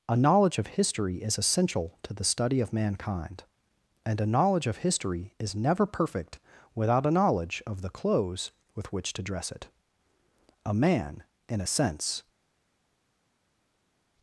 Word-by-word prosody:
A 115 - +3
knowledge 175 +7 +6
of - - -1
history 105 - 0
is 110 -1 0
essential 105 - +2
to - - -9
the 100 -1 -8
study 120 +7 +3
of 115 -3 -2
mankind, 100 -5 -4 0.6
and 110 -1 -1
a 105 - +1
knowledge 165 - +3
of 110 - -2
history 100 - -2
is 105 -3 -5
never 170 - +3
perfect 150 - -4 0.3
without 120 +5 +2
a 150 - +4
knowledge 160 - +2
of 100 -4 -7
the 95 - -7
clothes 95 - -1 0.2
with - - -10
which - - -3
to - - -7
dress 95 -3 -5
it. - - -14 1.0
A 105 - -1
man, 115 - +1 0.2
in 115 -3 -3
a 90 - -6
sense 75 - 0
110 Hz, 150 wpm, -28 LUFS, 95-155 Hz, 1.0 s, knowledge